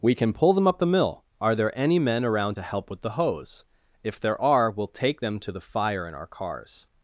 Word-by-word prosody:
"We 120 +2 +4
can 115 -3 +1
pull 165 - +5
them 195 0 +3
up 185 0 +3
the 175 - +3
mill. 185 +2 +2 0.2
Are 110 +1 +2
there 110 +1 0
any 155 +7 +3
men 120 -5 +1
around 105 -3 0
to 100 -1 -9
help - - -6
with - - -11
the - - -4
hose? - - -3 0.4
If 110 0 -7
there 110 -1 -1
are 115 -2 +5
we'll 105 -1 -5
take 140 +3 -2
them 105 -3 -4
to 100 - -8
the 95 -1 -11
fire 100 -2 -3
in 85 - -12
our - - -11
cars." - - -10
110 Hz, 245 wpm, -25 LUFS, 105-140 Hz, 0.4 s, pull